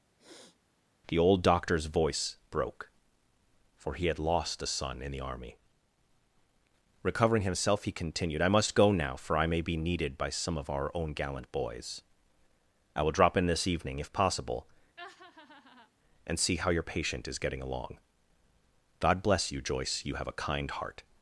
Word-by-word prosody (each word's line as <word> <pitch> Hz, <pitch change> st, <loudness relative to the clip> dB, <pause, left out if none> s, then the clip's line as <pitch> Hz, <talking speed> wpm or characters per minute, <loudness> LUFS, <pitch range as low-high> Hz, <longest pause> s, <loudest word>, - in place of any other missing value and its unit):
The 85 Hz, -, -1 dB
old 90 Hz, +2 st, +6 dB
Doctor's 85 Hz, -3 st, +4 dB
voice 75 Hz, -, 0 dB
broke, -, -, -4 dB, 0.9 s
for -, -, -7 dB
he -, -, -1 dB
had -, -, 0 dB
lost 80 Hz, +1 st, -1 dB
a -, -, -4 dB
son 65 Hz, 0 st, -3 dB
in 70 Hz, 0 st, -8 dB
the 65 Hz, -, -7 dB
army. 65 Hz, -1 st, -10 dB, 1.4 s
Recovering 115 Hz, -2 st, +3 dB
himself, 100 Hz, +2 st, +1 dB
he 105 Hz, -, -3 dB
continued, 80 Hz, -1 st, -3 dB
"I 90 Hz, -, +5 dB
must 105 Hz, +1 st, +4 dB
go 105 Hz, -, +8 dB
now, 75 Hz, -10 st, 0 dB
for 80 Hz, -, -2 dB
I 80 Hz, +1 st, +4 dB
may 85 Hz, 0 st, +1 dB
be 85 Hz, 0 st, -3 dB
needed 80 Hz, -4 st, -2 dB
by -, -, -3 dB
some 90 Hz, -3 st, -2 dB
of 75 Hz, 0 st, -6 dB
our 70 Hz, -1 st, -2 dB
own 80 Hz, -3 st, -3 dB
gallant 70 Hz, -4 st, -6 dB
boys. -, -, -5 dB, 1.0 s
I 75 Hz, -, +1 dB
will 80 Hz, 0 st, +2 dB
drop 85 Hz, +5 st, +6 dB
in 95 Hz, -, +5 dB
this 85 Hz, +2 st, +2 dB
evening, 75 Hz, -6 st, -3 dB
if 75 Hz, -, -9 dB
possible, -, -, 0 dB, 1.6 s
and 85 Hz, +1 st, -3 dB
see 90 Hz, +1 st, +4 dB
how 90 Hz, +1 st, -1 dB
your 85 Hz, -2 st, +2 dB
patient -, -, -3 dB
is -, -, -5 dB
getting 65 Hz, -1 st, -4 dB
along. 65 Hz, -1 st, -8 dB, 1.0 s
God 90 Hz, +1 st, +3 dB
bless 95 Hz, -5 st, +3 dB
you, 70 Hz, -2 st, -7 dB
Joyce, 65 Hz, 0 st, -2 dB
you -, -, -5 dB
have -, -, -6 dB
a -, -, -6 dB
kind 70 Hz, -1 st, -3 dB
heart." -, -, -8 dB
80 Hz, 165 wpm, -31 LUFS, 70-90 Hz, 1.6 s, go